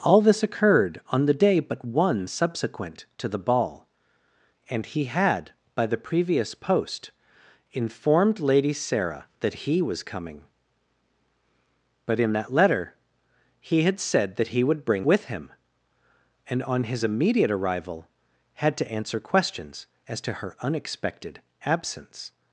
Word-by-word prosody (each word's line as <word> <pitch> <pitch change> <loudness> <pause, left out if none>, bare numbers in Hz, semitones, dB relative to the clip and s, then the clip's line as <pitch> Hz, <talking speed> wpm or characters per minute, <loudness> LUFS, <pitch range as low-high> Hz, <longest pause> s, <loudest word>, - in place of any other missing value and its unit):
All 195 +5 +8
this 215 0 +6
occurred 205 - +4
on 135 +2 +2
the 145 - +6
day 195 +4 +5
but 145 -4 -6
one 120 - +1
subsequent 105 - -4
to - - -3
the 105 - -4
ball, 120 +6 0 0.8
and 110 - -3
he 150 +3 -3
had 180 +10 +1 0.2
by 115 - +1
the 110 - -1
previous 175 - 0
post - - -2 0.6
informed 155 - +2
Lady 140 0 +3
Sarah 145 0 -3
that - - -1
he 155 +5 -1
was 175 - -2
coming. 85 -7 -11 1.6
But 115 0 0
in 115 -2 +3
that 110 +4 -3
letter 185 +7 +4 0.6
he 160 -2 +1
had 190 +3 +2
said 100 - 0
that 115 - +1
he 125 +1 +1
would 150 +2 +1
bring 95 -9 0
with - - +4
him, - - -9 1.0
and 125 +1 -2
on 125 -1 -1
his 120 0 -5
immediate 150 - +2
arrival 90 -4 -4 0.5
had 150 0 0
to - - -3
answer 110 0 -4
questions 140 - -1 0.2
as - - -6
to - - -4
her - - -10
unexpected - - -5 0.3
absence. - - -4
130 Hz, 140 wpm, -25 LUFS, 110-170 Hz, 1.6 s, All